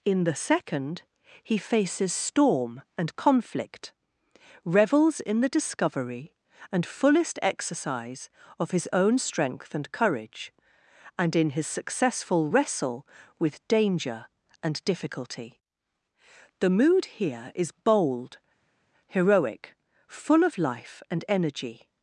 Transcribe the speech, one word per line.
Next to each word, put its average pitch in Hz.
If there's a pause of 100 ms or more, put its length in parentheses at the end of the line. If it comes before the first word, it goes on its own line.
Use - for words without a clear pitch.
In 190
the 165
second 151 (400)
he 220
faces 196
storm 135 (160)
and -
conflict, - (720)
revels 247
in 220
the 269
discovery 143 (380)
and 175
fullest 294
exercise 127 (300)
of 180
his 180
own 202
strength -
and 147
courage 135 (680)
and 170
in 160
his 151
successful -
wrestle 147 (340)
with -
danger 175 (360)
and 156
difficulty. 131 (1040)
The 190
mood 302
here 127
is 175
bold, 139 (680)
heroic, 180 (320)
full 320
of 339
life 123
and 165
energy. 151 (140)